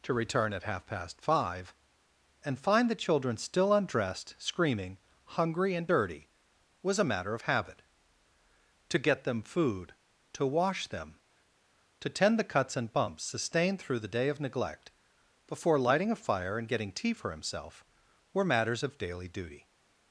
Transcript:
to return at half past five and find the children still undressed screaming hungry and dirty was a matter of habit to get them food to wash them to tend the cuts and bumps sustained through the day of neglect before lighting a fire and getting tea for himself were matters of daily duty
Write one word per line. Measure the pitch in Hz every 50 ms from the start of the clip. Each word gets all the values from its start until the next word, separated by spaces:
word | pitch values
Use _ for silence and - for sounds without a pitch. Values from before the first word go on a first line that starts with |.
| -
to | - 131
return | 120 113 - - 127 110 107 101
at | 92 -
half | 110 101 90 -
past | - 110 95 87 82 - _
five | - - 156 151 120 90 87 92 92 - - _ _ _ _ _ _ _ _ _ _ _ _ _ -
and | 147 131
find | 135 - 196 208 226 247 233
the | 233
children | - - - 165 143 135 127 113
still | 113 - - - 180 190 202
undressed | 208 208 196 - - 120 101 92 95 - - - - _
screaming | - - - - 175 151 120 101 92 92 95 - _ _ _ _ _
hungry | - - - 165 165 160 175 190 196 185
and | 170 170
dirty | 160 180 139 104 90 78 71 - _ _ _ _ _ _ _ _ _ _ _
was | - 185 196 202
a | 196
matter | 139 107 92 90 101 110
of | 117 -
habit | - 139 117 101 - - - _ _ _ _ _ _ _ _ _ _ _ _ _ _ _ _ _ _ _ _ _
to | _ -
get | 160 123 151 135 - -
them | 143 120 113 104
food | - - 180 165 127 104 92 87 - - _ _ _ _ _ _ _ -
to | - 143
wash | 131 139 165 175 190 185 - -
them | - - 87 78 76 80 _ _ _ _ _ _ _ _ _ _ _ _ _ _ _ _ _
to | - 135
tend | - - 185 208 226 220
the | - -
cuts | - 143 131 - -
and | 135 117 107 -
bumps | 147 120 90 80 - -
sustained | - - - - - - 165 170 190 196 185
through | - - 131 117
the | 107 101 104
day | 117 127 143
of | 143 -
neglect | 147 127 - 127 104 80 73 - _ - _ _ _ _ _ _ _ _ _ _ _
before | - 160 - - 175 156 139
lighting | 127 120 135 156 196 220
a | 226
fire | - - - 107 92 90 92 104 113
and | 117 113
getting | 127 110 110 98
tea | - - - 233 226
for | - - 92
himself | 80 78 78 - - 82 73 76 - - - _ _ _ _ _ _ _ _ _ _
were | 190 196
matters | 175 131 113 110 110 120 110 -
of | 135 -
daily | _ 104 87 87 90 92 90
duty | 90 101 90 80 71 90 _ _ _ _ _ _ _ _ _ _